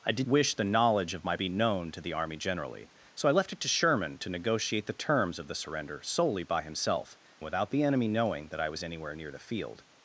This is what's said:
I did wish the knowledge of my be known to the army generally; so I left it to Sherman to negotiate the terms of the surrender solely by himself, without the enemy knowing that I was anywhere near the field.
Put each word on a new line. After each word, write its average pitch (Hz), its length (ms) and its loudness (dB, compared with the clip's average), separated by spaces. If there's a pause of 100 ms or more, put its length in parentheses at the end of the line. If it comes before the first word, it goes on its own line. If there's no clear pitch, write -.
I 113 80 0
did 123 160 0
wish 139 280 4
the 107 100 0
knowledge 104 500 4
of 82 100 -8
my 87 120 0
be 95 120 -2
known 95 440 2
to 87 100 -10
the 82 120 -4
army 80 240 -2
generally; 73 520 -4 (240)
so - 160 2
I - 20 6
left 190 220 2
it 190 60 -12
to - 80 -2
Sherman 104 520 2
to - 100 -6
negotiate 107 580 -2
the - 60 -6
terms 110 440 0
of 78 100 -10
the 87 80 -8
surrender 76 460 -6
solely 123 420 0
by 80 200 0
himself, 78 540 -2 (260)
without 92 280 -2
the 147 120 2
enemy 131 240 4
knowing 104 400 0
that 78 120 -6
I 78 100 0
was 80 120 -8
anywhere 80 320 -8
near 78 180 -10
the 67 60 -14
field. 73 460 -8 (200)